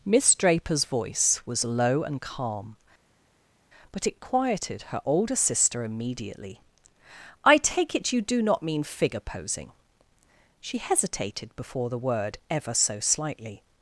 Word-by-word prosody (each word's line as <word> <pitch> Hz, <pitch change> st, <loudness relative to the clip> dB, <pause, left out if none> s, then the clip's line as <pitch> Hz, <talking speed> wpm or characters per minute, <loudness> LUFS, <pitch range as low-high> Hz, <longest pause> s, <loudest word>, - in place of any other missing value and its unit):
Miss 235 Hz, +7 st, +7 dB
Draper's 165 Hz, -5 st, +2 dB
voice 120 Hz, -4 st, +2 dB
was 120 Hz, -1 st, -1 dB
low 120 Hz, +4 st, +1 dB
and 140 Hz, -4 st, -6 dB
calm, 110 Hz, -5 st, -8 dB, 1.2 s
but 195 Hz, +2 st, -5 dB
it 215 Hz, -, -2 dB
quieted 255 Hz, -7 st, -2 dB
her -, -, -6 dB
older 195 Hz, -, +1 dB
sister 120 Hz, -, +4 dB
immediately. 110 Hz, -3 st, -9 dB, 0.8 s
"I 290 Hz, +2 st, +10 dB
take 350 Hz, +2 st, 0 dB
it -, -, 0 dB
you 245 Hz, -2 st, 0 dB
do 245 Hz, +3 st, 0 dB
not 210 Hz, -6 st, +1 dB
mean 155 Hz, -2 st, -3 dB
figure -, -, -3 dB
posing." -, -, -7 dB, 0.9 s
She 250 Hz, -, -6 dB
hesitated 120 Hz, -, -2 dB
before 125 Hz, -1 st, -6 dB
the 125 Hz, -, -5 dB
word 115 Hz, -5 st, -4 dB
ever 150 Hz, -8 st, -4 dB
so 105 Hz, -2 st, +3 dB
slightly. 115 Hz, -7 st, -1 dB
135 Hz, 135 wpm, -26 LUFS, -, 1.2 s, I